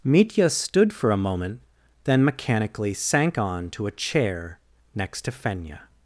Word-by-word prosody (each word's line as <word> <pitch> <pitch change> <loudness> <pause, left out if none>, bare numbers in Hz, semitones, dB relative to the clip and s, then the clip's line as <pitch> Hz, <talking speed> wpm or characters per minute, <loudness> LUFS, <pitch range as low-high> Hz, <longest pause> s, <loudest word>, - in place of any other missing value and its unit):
Mitya 190 +6 +5
stood 210 +7 +3
for 115 - +1
a 105 - +2
moment, 95 +2 -4 0.5
then 135 0 +5
mechanically 110 -7 -1
sank 150 - +1
on 90 -5 -3
to 105 - -7
a 100 - -4
chair 85 -6 -2 0.4
next - - -5
to - - -4
Fenya. 80 -6 -7
105 Hz, 150 wpm, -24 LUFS, 90-145 Hz, 0.5 s, Mitya